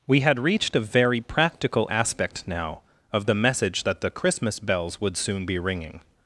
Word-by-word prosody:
We 135 +1 +6
had 145 -2 +4
reached 180 - +1
a - - +4
very 120 +2 +3
practical 135 -4 +1
aspect 115 +1 -1
now - - -6 0.3
of 105 -2 0
the 115 - +3
message 125 +5 +1
that - - -2
the - - -2
Christmas 175 - -1
bells 85 0 -3
would 100 -4 -2
soon 100 -3 -2
be 90 -1 -2
ringing. 90 -3 -5
115 Hz, 180 wpm, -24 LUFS, 100-130 Hz, 0.3 s, We